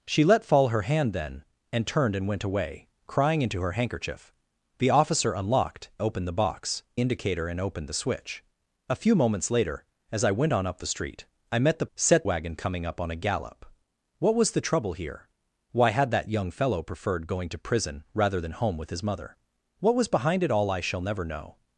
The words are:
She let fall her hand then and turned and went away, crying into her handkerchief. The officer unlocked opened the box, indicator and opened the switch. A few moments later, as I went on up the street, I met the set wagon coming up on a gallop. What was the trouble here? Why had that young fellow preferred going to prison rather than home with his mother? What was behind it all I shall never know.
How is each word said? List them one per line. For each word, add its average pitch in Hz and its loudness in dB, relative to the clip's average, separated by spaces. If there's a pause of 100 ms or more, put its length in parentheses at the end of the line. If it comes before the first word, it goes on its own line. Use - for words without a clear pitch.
She - 4
let 214 6
fall 139 6
her 110 0
hand 131 0
then 73 -6 (280)
and 117 0
turned 120 2
and 98 -2
went 101 -2
away, 92 -4 (180)
crying 147 2
into 101 0
her 90 -2
handkerchief. 101 -4 (460)
The 127 4
officer 131 4
unlocked 98 -2
opened 101 -2
the 87 -6
box, - -4 (160)
indicator 98 -2
and 87 -4
opened 90 -6
the 73 -8
switch. - -6 (460)
A 127 0
few 220 4
moments 113 2
later, 98 0 (280)
as 107 -2
I 104 4
went 139 0
on 95 0
up 90 -6
the - -10
street, - -8 (260)
I 117 0
met 147 2
the 131 -2
set - 4
wagon 85 -2
coming 90 -4
up 85 -6
on 85 -2
a 82 -4
gallop. 82 -6 (520)
What 220 2
was 233 2
the 156 0
trouble 110 0
here? 78 -10 (440)
Why 117 6
had 120 2
that 104 -2
young 101 0
fellow 110 0
preferred 85 -4
going 90 -4
to 85 -8
prison 76 -4 (100)
rather 98 0
than 82 -6
home 98 -2
with 78 -10
his 101 -6
mother? 101 -6 (440)
What 233 2
was 247 2
behind 175 0
it 143 0
all 104 2
I 92 -2
shall 87 -4
never 98 -4
know. 80 -8 (220)